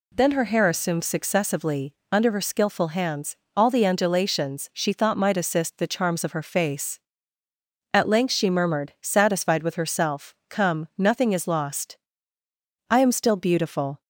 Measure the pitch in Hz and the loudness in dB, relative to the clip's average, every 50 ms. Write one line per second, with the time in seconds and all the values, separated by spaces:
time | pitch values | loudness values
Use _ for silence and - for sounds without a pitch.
0 | _ _ _ - 254 285 277 277 240 190 214 226 208 175 165 - - 185 170 170 | _ _ _ 2 2 4 4 2 -2 0 2 4 4 4 2 0 -2 -2 -2 -2
1 | 170 - - 165 - - - 196 208 - - 160 - 156 147 139 135 143 _ _ | -2 -2 -4 -4 -4 0 0 0 0 0 -4 -2 -2 -2 -2 -2 -4 -8 _ _
2 | _ _ - 208 220 240 208 202 - - - - 208 208 - - 175 160 156 190 | _ _ 0 2 2 2 0 0 -4 -4 0 0 0 0 0 -2 -4 -2 -2 -2
3 | 180 165 151 143 147 - - _ _ _ _ 202 214 247 240 247 214 185 185 - | -2 -2 -4 -4 -8 -10 -12 _ _ _ _ 2 2 4 4 4 4 2 2 2
4 | 185 175 175 180 190 202 - - 147 139 139 143 - - _ - - 208 196 - | 0 2 2 2 0 0 -2 -2 -2 -4 -6 -8 -10 -12 _ -4 -2 -2 0 0
5 | 226 214 208 - 196 202 196 180 170 - - 175 165 - _ - 175 160 - - | 0 0 0 0 0 0 0 0 -2 -2 -2 -2 -2 -2 _ -6 -6 -6 -2 -2
6 | 190 175 165 165 - 160 - 165 151 - - 185 170 147 139 139 - - - _ | -2 -2 0 -2 -4 -6 -6 -8 -10 -4 -2 -2 -2 -2 -4 -6 -8 -10 -10 _
7 | _ _ _ _ _ _ _ _ _ _ _ _ _ _ _ _ _ _ - 143 | _ _ _ _ _ _ _ _ _ _ _ _ _ _ _ _ _ _ 0 0
8 | - - 208 226 254 254 - - - 190 180 180 175 170 160 147 143 - _ _ | 2 4 2 2 2 0 -2 0 0 0 2 0 0 0 0 -2 -4 -8 _ _
9 | - - - 208 202 214 202 180 - - 165 160 156 165 - - 160 - - - | -10 0 2 2 2 4 0 -2 0 0 0 0 0 -4 -4 -4 -6 -4 -2 -2
10 | 170 156 143 143 - - _ _ _ _ - - 202 180 165 156 160 - _ - | -2 -2 -2 -6 -10 -20 _ _ _ _ -2 0 0 0 0 -2 -6 -8 _ 0
11 | 190 202 240 - 262 226 196 170 - 185 170 156 147 143 147 - - - - _ | 2 2 2 2 0 0 0 -2 -2 -2 -2 -2 -2 -4 -6 -8 -10 -10 -14 _
12 | _ _ _ _ _ _ _ _ _ _ _ _ _ _ _ _ _ _ 226 254 | _ _ _ _ _ _ _ _ _ _ _ _ _ _ _ _ _ _ 4 4
13 | 269 254 240 - - 233 214 185 - 180 175 165 165 - - 156 143 139 139 _ | 4 4 2 2 2 2 0 2 2 2 2 2 0 -2 -4 -4 -4 -4 -6 _
14 | _ | _